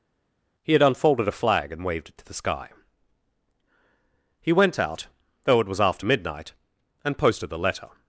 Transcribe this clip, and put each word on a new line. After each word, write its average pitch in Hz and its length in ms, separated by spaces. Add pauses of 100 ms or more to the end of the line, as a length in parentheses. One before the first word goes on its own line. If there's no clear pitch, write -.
(600)
He 156 120
had 143 80
unfolded 131 460
a 101 100
flag 85 340
and 82 120
waved 85 260
it - 80
to - 80
the - 80
sky. 69 360 (1700)
He 160 120
went 180 280
out, 80 280 (360)
though 123 160
it 101 80
was 95 120
after 95 260
midnight, 87 500 (500)
and 143 140
posted 107 320
the 82 100
letter. 95 300 (200)